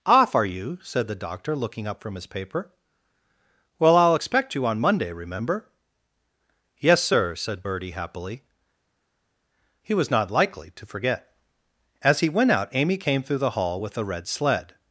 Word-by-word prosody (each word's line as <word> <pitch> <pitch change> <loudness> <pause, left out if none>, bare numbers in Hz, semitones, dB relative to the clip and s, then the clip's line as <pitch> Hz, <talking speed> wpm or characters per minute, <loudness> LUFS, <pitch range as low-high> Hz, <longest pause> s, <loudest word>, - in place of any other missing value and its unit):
"Off, 255 0 +7
are 105 - +3
you?" 95 - -8
said 125 -11 -3
the 105 - -6
doctor, 95 - -6
looking 115 -5 -6
up 105 -1 -7
from 110 -3 -9
his 90 0 -10
paper. 95 -1 -7 1.1
"Well, 160 +1 +7
I'll 170 -1 +7
expect 265 - 0
you 135 -3 -2
on 110 -1 -1
Monday, 155 - +2
remember." 95 - -5 1.1
"Yes, 170 +3 +6
sir," 85 - +2
said 100 -4 -6
Bertie 95 -2 -6
happily. 90 +8 -9 1.4
He - - -2
was - - +1
not - - +1
likely - - 0
to - - -17
forget. - - -4 0.7
As 145 +2 +5
he 165 - +2
went 225 +7 +4
out - - 0
Amy 155 +9 +2
came 140 -7 0
through 140 +1 -2
the 135 -2 0
hall 90 +2 -3
with 110 +2 -8
a 110 - -1
red 85 -3 -7
sled. - - -1
115 Hz, 170 wpm, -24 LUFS, -, 1.4 s, Off